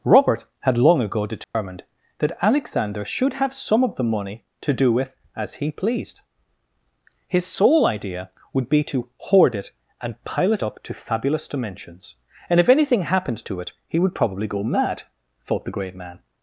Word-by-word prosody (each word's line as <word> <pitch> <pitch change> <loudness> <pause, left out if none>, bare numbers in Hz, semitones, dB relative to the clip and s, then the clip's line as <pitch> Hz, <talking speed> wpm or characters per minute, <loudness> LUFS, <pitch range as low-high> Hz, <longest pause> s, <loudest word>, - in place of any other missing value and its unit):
Robert - - +6 0.2
had 125 -2 +2
long 160 +6 +7
ago 105 -2 -1
determined 105 -4 -6 0.4
that 150 +3 0
Alexander 110 - 0
should 260 - 0
have 270 -1 -1
some 255 -3 +4
of 245 -7 -1
the 130 - -1
money 110 -2 -3 0.2
to 145 - 0
do 130 -1 +3
with 130 +3 -1 0.2
as - - -4
he 150 +1 -3
pleased. 220 +10 -3 1.1
His 180 -1 +2
sole 280 +11 +5
idea 95 -3 -3 0.2
would 130 -3 -1
be 150 +2 +3
to 125 -3 -3
hoard 190 -10 +5
it 100 -2 -6 0.3
and - - -7
pile - - +1
it - - -2
up - - -4
to - - -7
fabulous 135 +7 -2
dimensions, 95 -9 -7 0.3
and 175 0 +6
if 175 - -1
anything 255 -6 +5
happened 165 - -1
to 95 -4 -6
it 90 - -7
he 165 - -1
would 185 +1 +1
probably 100 0 -1
go 100 0 -4
mad, 110 - -1 0.4
thought - - -3
the - - -7
great 95 -2 -5
man. 90 -1 -12
125 Hz, 180 wpm, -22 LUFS, -, 1.1 s, long